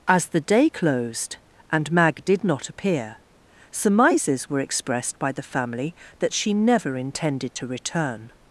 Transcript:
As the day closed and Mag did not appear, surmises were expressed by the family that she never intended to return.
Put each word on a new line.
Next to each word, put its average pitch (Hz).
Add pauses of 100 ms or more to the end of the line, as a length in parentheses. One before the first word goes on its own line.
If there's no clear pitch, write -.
As 180
the 170
day 247
closed 123 (320)
and 156
Mag 170
did 196
not 156
appear, 127 (520)
surmises 220
were 143
expressed -
by 135
the 135
family 127 (260)
that -
she 208
never 208
intended 135
to 131
return. 123 (200)